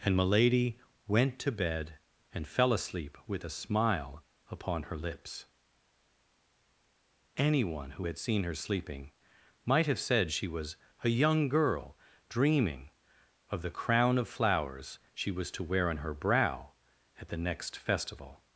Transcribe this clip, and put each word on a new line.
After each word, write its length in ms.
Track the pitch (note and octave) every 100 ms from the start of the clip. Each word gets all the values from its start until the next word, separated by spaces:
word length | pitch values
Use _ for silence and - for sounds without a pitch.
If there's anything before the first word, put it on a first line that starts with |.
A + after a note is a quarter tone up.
And 140 | - F#2
Milady 600 | F#2 G#2 A#2+ B2 B2 - _ _ -
went 300 | G#2+ C3+ -
to 120 | C#3+
bed 440 | G#2 F2 D#2+ D#2 D#2 _ _ _
and 140 | F2+ D2+
fell 260 | - B2+
asleep 440 | G#2+ - F2+ D2 - -
with 160 | G2
a 60 | D#2+
smile 720 | - - G#2 A2+ F2 C#2 D2 _ _ _
upon 340 | E2+ - E2
her 140 | D2+ D#2
lips. 480 | E2 D#2 - - - _ _ _ _ _ _ _ _ _ _ _ _ _ _ _ _ _ _ -
Anyone 540 | D3 D3+ F#2+ D#2 C#2
who 160 | D2
had 140 | F2 D#2+
seen 240 | - G#2+
her 120 | F2
sleeping 560 | D#2 - G2 - C#2 C#2 _ _ - _ _
might 220 | A#2 C#3 D3+
have 120 | A#2+
said 320 | - B2 E2+
she 160 | - F#2
was 300 | D#2+ D#2 - _ _
a 60 | A#2+
young 400 | A#2 D3+ D#3 C#3+
girl 480 | D3 D3 D2+ C2+ - - - _
dreaming 600 | A2+ D3 D#3 G2 C2+ C#2 _ _ _ _ _ _
of 120 | F#2
the 80 | E2+
crown 480 | - - A#2 B2 B2+
of 100 | A#2
flowers 680 | - A2 F2 C#2+ C2+ - - _
she 160 | - -
was 200 | F2+ F2
to 100 | -
wear 260 | E2 F#2+ F2
on 100 | D#2
her 140 | D#2
brow 580 | D2 G2 B2 G2+ B1 - _ _ _ _ -
at 100 | -
the 80 | E2
next 400 | E2+ E2 - -
festival. 680 | - F#2 - - C2+ - _